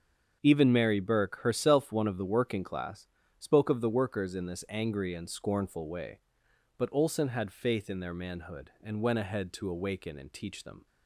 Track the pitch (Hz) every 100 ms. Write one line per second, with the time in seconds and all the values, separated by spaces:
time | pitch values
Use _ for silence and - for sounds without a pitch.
0 | _ _ _ _ 143 143 135 120 113 104
1 | 95 113 98 - 123 - 151 143 - 110
2 | 107 92 95 113 123 101 90 69 65 107
3 | - _ _ _ - 147 139 127 117 117
4 | 131 107 95 92 90 87 - 104 113 104
5 | 92 85 85 - 107 101 95 85 78 87
6 | 62 - _ _ _ _ _ - 123 139
7 | 156 - 143 120 104 - 123 113 - 95
8 | 90 87 90 87 - 78 - _ 107 107
9 | 117 113 95 104 92 - 98 85 98 95
10 | - 73 67 - 101 - - 50 _ _